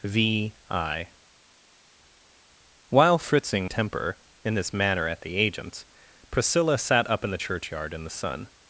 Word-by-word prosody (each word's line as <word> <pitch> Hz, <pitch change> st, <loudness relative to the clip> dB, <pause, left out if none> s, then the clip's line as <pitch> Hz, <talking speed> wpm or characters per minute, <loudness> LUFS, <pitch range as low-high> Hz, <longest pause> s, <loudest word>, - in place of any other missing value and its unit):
V 110 Hz, +1 st, +1 dB
I 85 Hz, -1 st, -3 dB, 1.8 s
While 160 Hz, +7 st, +7 dB
Fritzing 105 Hz, -12 st, 0 dB
temper 105 Hz, +3 st, -3 dB, 0.3 s
in 110 Hz, -, 0 dB
this 100 Hz, -2 st, -2 dB
manner 100 Hz, -4 st, +2 dB
at 85 Hz, 0 st, -6 dB
the 85 Hz, +4 st, -7 dB
agent's, 105 Hz, +1 st, -1 dB, 0.4 s
Priscilla 160 Hz, -4 st, +3 dB
sat 120 Hz, -2 st, +3 dB
up 110 Hz, -, 0 dB
in 100 Hz, -, -2 dB
the 95 Hz, -, -4 dB
churchyard -, -, -6 dB
in 80 Hz, -, -9 dB
the 80 Hz, -, -10 dB
sun. -, -, -7 dB
105 Hz, 140 wpm, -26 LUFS, 90-115 Hz, 1.8 s, While